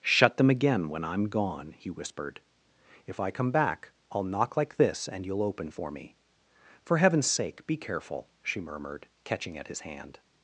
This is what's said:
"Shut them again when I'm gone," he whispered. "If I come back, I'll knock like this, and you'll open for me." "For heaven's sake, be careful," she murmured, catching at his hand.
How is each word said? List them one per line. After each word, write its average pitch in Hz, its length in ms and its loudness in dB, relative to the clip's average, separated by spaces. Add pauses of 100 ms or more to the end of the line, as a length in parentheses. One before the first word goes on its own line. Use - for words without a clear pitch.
"Shut - 360 6
them 135 120 8
again 123 400 2
when 80 140 -4
I'm 95 260 -2
gone," 82 480 -2
he - 120 -10
whispered. 73 520 -10 (640)
"If - 140 -10
I 98 120 -2
come 127 200 0
back, 131 400 0 (200)
I'll 101 120 0
knock 98 340 0
like 151 200 -2
this, 113 300 4
and 95 180 -8
you'll 98 180 -2
open 87 260 -4
for 76 240 -8
me." - 240 -14 (680)
"For 170 160 2
heaven's 165 280 4
sake, - 400 -4
be 156 100 -2
careful," 78 520 -8 (140)
she - 180 -6
murmured, 76 480 -10 (160)
catching 85 340 -6
at 69 100 -12
his - 140 -10
hand. 71 380 -14 (240)